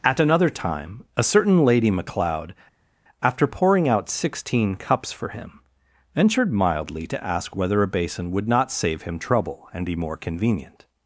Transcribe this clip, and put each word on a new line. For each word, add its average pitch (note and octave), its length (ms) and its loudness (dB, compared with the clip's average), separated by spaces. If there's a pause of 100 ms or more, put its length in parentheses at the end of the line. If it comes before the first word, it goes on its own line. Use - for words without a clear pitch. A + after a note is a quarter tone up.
At C3 160 2
another E3 300 4
time E2 560 -8 (120)
a B2+ 60 0
certain F#3+ 420 6
Lady A#2+ 260 4
Macleod, E2+ 600 -4 (680)
after B2+ 260 2
pouring F#3 400 2
out G#2 220 2
sixteen - 680 -2
cups - 360 -2
for - 180 -8
him, - 300 -14 (540)
ventured G#3+ 380 2
mildly D#2+ 560 -2
to - 140 -6
ask F2 320 -6
whether G2+ 280 2
a G2+ 40 2
basin F2 440 -4
would G2+ 180 -2
not A#2+ 220 2
save D#2+ 320 -4
him E2+ 160 -6
trouble - 540 -2
and F2+ 120 -4
be F2 100 -2
more D#2+ 220 -4
convenient. F2 720 -4 (180)